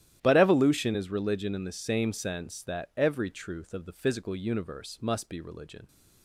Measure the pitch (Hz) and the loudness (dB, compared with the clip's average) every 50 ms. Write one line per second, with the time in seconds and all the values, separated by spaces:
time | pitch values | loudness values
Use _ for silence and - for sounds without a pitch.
0 | _ _ _ _ - 127 135 156 190 190 180 131 135 143 147 - - 120 107 104 | _ _ _ _ 4 6 8 8 8 8 8 6 6 4 4 2 0 0 0 -2
1 | 95 92 101 101 101 104 104 98 101 101 101 95 95 90 - - - - 113 113 | -2 -2 -4 -2 0 0 0 0 -2 -4 -4 -4 -6 -6 -8 -8 -4 -2 0 0
2 | 113 110 107 - - 101 90 87 87 90 - - - - 90 87 - _ _ - | 0 0 -2 -4 -6 -6 -6 -6 -8 -10 -14 -12 -8 -8 -6 -6 -8 _ _ 0
3 | 139 156 143 127 110 92 _ - - - 87 82 80 _ - 95 85 92 90 - | 0 2 2 0 -4 -4 _ -10 -10 -10 -10 -10 -10 _ -12 -10 -10 -12 -16 -2
4 | - 131 120 113 - 95 95 92 92 113 117 107 87 80 71 69 - - - - | -2 -2 -2 0 -6 -6 -6 -4 -2 -2 -2 -2 -4 -6 -10 -12 -12 -14 -12 -6
5 | 113 113 113 110 - _ - 85 80 82 82 78 76 76 - - - _ _ _ | -4 -2 -2 -2 -4 _ -10 -10 -10 -10 -12 -14 -14 -16 -16 -18 -18 _ _ _
6 | _ _ _ _ | _ _ _ _